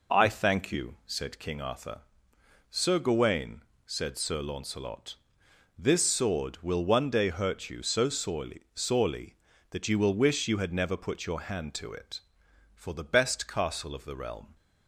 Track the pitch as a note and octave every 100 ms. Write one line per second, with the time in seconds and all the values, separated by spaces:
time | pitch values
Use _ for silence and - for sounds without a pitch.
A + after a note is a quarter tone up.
0 | _ F#2+ A2 - G#2 F#2+ - D2 B1 C#2
1 | - - C#2 - - D2 C2+ A#1+ - -
2 | _ _ _ _ _ _ _ - - F3+
3 | C3 A#2 A#2 E2+ B1 A1 _ _ - -
4 | D2+ C2+ - D#2+ C#2+ C#2 C#2+ - B1+ G#1+
5 | - - _ _ _ _ _ - F#2+ E3+
6 | - - A#2+ D#2+ C2+ - E2+ F2 F2 A#2
7 | C#3+ A#2+ G2+ E2+ F#2+ - - A#1+ - -
8 | C3+ - - D#2 B1 - _ - - B2
9 | G2 B1 A#1+ _ _ _ _ F#2 - G#2+
10 | G2+ G2 C#3+ C#3+ - G#2 F#2+ F2+ F2+ F#2
11 | - E2 - D#2+ - F#2+ D#2 - A1+ -
12 | - - _ _ _ _ _ _ - E2
13 | D#2 B2 B2+ - - - E2+ - D#2 C#2
14 | D2+ C2+ A#1+ A1 - - _ _